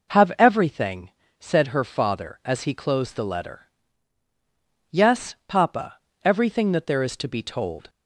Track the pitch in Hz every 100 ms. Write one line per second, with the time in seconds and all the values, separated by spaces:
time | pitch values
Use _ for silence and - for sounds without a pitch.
0 | _ 202 196 - 240 220 165 - 101 92
1 | 90 _ _ _ - 165 135 135 123 -
2 | 107 95 80 - - 131 - 131 - 135
3 | 127 - 104 87 85 - _ _ _ _
4 | _ _ _ _ _ _ _ _ _ 160
5 | 214 247 - - - 196 165 113 - -
6 | _ _ 185 202 233 233 208 170 - 135
7 | 131 - 135 117 - - 92 80 - _